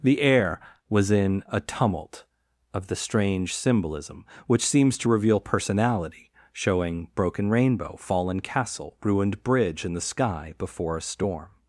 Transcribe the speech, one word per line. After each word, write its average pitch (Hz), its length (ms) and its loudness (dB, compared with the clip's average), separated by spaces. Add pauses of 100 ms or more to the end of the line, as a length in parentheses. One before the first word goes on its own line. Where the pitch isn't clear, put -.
The 139 180 4
air 123 380 2 (300)
was 104 220 4
in 98 360 2
a 104 140 -2
tumult - 640 -4 (480)
of 98 140 -6
the 92 80 -2
strange 95 580 0
symbolism 82 720 -2 (220)
which - 180 4
seems 135 340 4
to 117 100 0
reveal 107 320 4
personality, 107 920 -2 (200)
showing 85 640 -2
broken 101 340 0
rainbow, 117 480 0
fallen 92 420 -2
castle, - 640 -6
ruined 101 400 0
bridge 117 400 0
in 87 100 -4
the 87 80 -6
sky 80 560 -4
before 82 380 -6
a 80 60 -6
storm. 87 480 -6 (180)